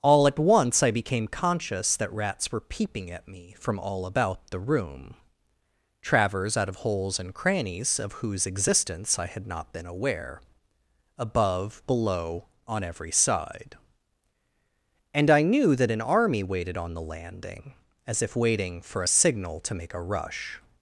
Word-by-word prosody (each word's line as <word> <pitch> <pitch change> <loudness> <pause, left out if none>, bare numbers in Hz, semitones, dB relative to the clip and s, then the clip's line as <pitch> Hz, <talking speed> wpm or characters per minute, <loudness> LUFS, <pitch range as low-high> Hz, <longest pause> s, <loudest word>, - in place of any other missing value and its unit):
All 145 0 +8
at 140 +1 +3
once 170 - +6
I - - +5
became 115 0 -2
conscious 175 +7 0
that - - -4
rats 105 -2 -3
were 110 - -3
peeping 110 - -7
at 90 - -13
me 90 0 -19
from 110 -4 -4
all 95 -2 -6
about 95 0 -2
the 90 - -7
room; 80 - -3 0.9
travers 100 0 +2
out 100 - +1
of 95 -1 -9
holes 95 -4 -2
and 90 +1 -11
crannies 185 - 0
of 100 +1 -7
whose 100 -5 -2
existence 95 +1 +2
I - - -4
had - - -11
not - - -10
been 80 - -10
aware; 85 +1 -5 0.8
above, 105 -3 -1
below, 90 - -2 0.2
on 110 -2 -4
every 85 -1 -9
side. - - +2 1.4
And 145 +1 +4
I 150 -1 +8
knew 210 - +4
that 125 -2 +2
an 110 - -2
army 185 - +2
waited 90 -1 -5
on 85 0 -7
the 80 - -9
landing, 80 +1 -13 0.3
as - - -1
if - - -4
waiting 105 -7 0
for 95 0 -6
a - - -3
signal 90 -4 +4
to - - -4
make 85 -2 -10
a 90 - -6
rush. 100 +4 -6
100 Hz, 160 wpm, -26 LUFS, 90-120 Hz, 1.4 s, All